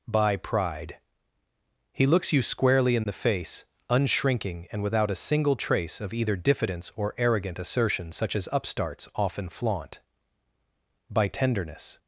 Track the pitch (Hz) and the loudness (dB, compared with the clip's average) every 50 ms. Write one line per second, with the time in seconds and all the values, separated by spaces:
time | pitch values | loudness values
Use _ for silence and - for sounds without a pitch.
0 | _ - 107 107 107 107 101 92 - - - 104 95 87 80 73 76 85 - - | _ 0 2 2 4 2 2 0 -2 -2 0 0 0 0 -4 -6 -8 -10 -12 -16
1 | _ _ _ _ _ _ _ _ _ _ _ _ _ _ _ _ _ _ _ - | _ _ _ _ _ _ _ _ _ _ _ _ _ _ _ _ _ _ _ 0
2 | 135 135 156 185 - - - 135 120 - - - 135 127 131 135 127 127 120 117 | 4 4 4 4 4 2 2 2 2 0 0 2 4 4 6 6 4 4 2 2
3 | 107 104 98 - - 120 104 90 87 - - - - _ _ _ _ - 120 131 | 0 -2 -4 0 0 0 0 0 -2 -2 -4 -4 -6 _ _ _ _ 2 2 4
4 | 139 131 - - - 135 127 117 - 98 85 85 85 - - 104 101 101 101 107 | 4 4 2 2 2 0 0 0 -2 -6 -6 -6 -10 -8 -6 -4 -2 0 2 2
5 | 107 101 98 - - - 151 151 147 147 139 - - - 135 104 85 80 - - | 2 2 0 0 2 2 2 2 2 2 0 0 0 0 0 0 0 -2 -4 -4
6 | 107 92 113 117 113 104 101 90 87 135 139 - 113 98 90 87 90 - - - | -4 -4 -2 -2 0 0 0 2 2 2 2 2 0 -2 -2 -6 -6 -8 -6 -4
7 | 104 104 - - 120 120 117 104 92 95 85 - 90 - - 123 117 104 - - | -4 -4 -2 0 0 2 2 0 -2 -4 -6 -6 -6 -2 0 0 2 2 0 -2
8 | 87 82 - - 113 104 - 104 92 - - 139 - - - - 90 80 73 - | -4 -4 -2 -2 -2 0 0 -2 -2 0 -2 -2 -2 -2 -2 -2 -2 -4 -4 -8
9 | - - _ - 104 95 - - 95 87 - - 120 113 101 85 73 - - - | -10 -8 _ -2 -2 -2 -2 -6 -8 -8 -6 -4 -2 -2 -2 -2 -6 -12 -16 -20
10 | _ _ _ _ _ _ _ _ _ _ _ _ _ _ _ _ _ _ _ _ | _ _ _ _ _ _ _ _ _ _ _ _ _ _ _ _ _ _ _ _
11 | _ _ 104 110 104 98 - - 131 131 120 104 87 78 76 - - - - _ | _ _ 0 0 0 0 0 0 0 0 0 -2 -4 -6 -8 -10 -10 -10 -10 _
12 | _ | _